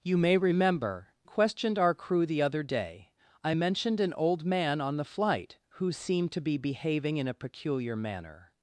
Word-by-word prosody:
"You 180 0 +2
may 175 +2 +6
remember 175 - +2
questioned 215 0 +1
our 175 -2 +5
crew 170 +1 +1
the 160 -2 0
other 155 +2 +1
day 85 - -5 0.3
I 160 +1 +1
mentioned 190 +7 +1
an 185 -5 +1
old 165 +1 +1
man 170 -6 +1
on 140 +1 -2
the 150 - -2
flight 205 +5 -2
who 185 -1 -3
seemed 175 +2 -1
to 180 - -4
be 150 -1 0
behaving 150 +2 -2
in 135 -2 -1
a 125 - -3
peculiar 130 -2 -5
manner? 95 -8 -8
160 Hz, 180 wpm, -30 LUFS, 140-185 Hz, 0.3 s, may